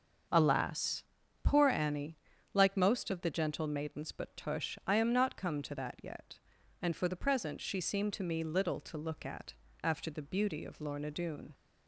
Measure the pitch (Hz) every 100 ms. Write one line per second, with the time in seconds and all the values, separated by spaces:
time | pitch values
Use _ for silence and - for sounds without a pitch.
0 | _ _ _ 160 156 135 98 - - -
1 | _ _ _ _ - 294 285 190 151 147
2 | 147 160 _ _ _ 196 196 - 185 240
3 | - 180 170 - 156 151 156 147 147 -
4 | 156 - - - - 147 - - - 208
5 | 233 247 254 - 180 147 139 139 127 -
6 | - - _ - _ _ _ _ 175 165
7 | 180 180 277 269 151 143 - 190 - 196
8 | 208 - 180 165 160 165 190 139 - 151
9 | 160 156 135 - - - - - 170 160
10 | - 147 143 190 208 160 160 - 151 143
11 | 147 147 170 147 156 - _ _